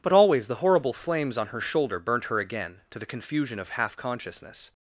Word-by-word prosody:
But 180 - +1
always 195 - +8
the 125 - -3
horrible 170 -7 +3
flames 150 -7 -2
on 110 - -1
her 115 +2 -8
shoulder 145 - 0
burnt 120 +7 -1
her 110 - -1
again 100 -3 -6
to 120 - -13
the 110 - -9
confusion 125 -1 -4
of 95 - -9
half - - -2
consciousness. 125 -2 -8
125 Hz, 205 wpm, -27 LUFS, 110-150 Hz, -, always